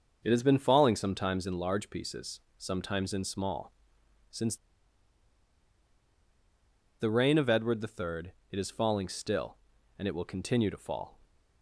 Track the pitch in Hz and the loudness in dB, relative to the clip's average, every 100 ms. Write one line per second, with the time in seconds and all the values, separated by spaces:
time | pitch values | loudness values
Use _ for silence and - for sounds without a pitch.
0 | _ _ 104 120 131 135 - 135 131 104 | _ _ 0 4 4 4 6 6 6 4
1 | 98 95 95 92 92 90 87 101 - 87 | 0 -2 -2 -2 -2 -4 -2 -2 -4 -10
2 | 80 60 - - _ _ - 92 - 98 | -8 -10 -12 -14 _ _ -6 -4 -2 -2
3 | 95 98 95 - 98 82 - _ _ _ | -2 -4 -6 -4 -4 -6 -10 _ _ _
4 | _ _ _ - 113 - _ _ _ _ | _ _ _ -6 -4 -4 _ _ _ _
5 | _ _ _ _ _ _ _ _ _ _ | _ _ _ _ _ _ _ _ _ _
6 | _ _ _ _ _ _ _ _ _ _ | _ _ _ _ _ _ _ _ _ _
7 | 113 113 131 156 127 113 113 113 107 - | 0 2 4 4 4 2 2 -2 -4 -6
8 | 87 82 87 - _ 98 95 - 110 104 | -6 -6 -10 -18 _ -6 -6 0 0 2
9 | 90 - - 98 58 - _ _ _ - | -2 -6 -2 -2 -2 -12 _ _ _ -6
10 | 98 82 90 95 - 123 104 - - 65 | -4 -4 -6 -8 -2 2 2 -2 -8 -8
11 | - - _ _ _ _ | -8 -16 _ _ _ _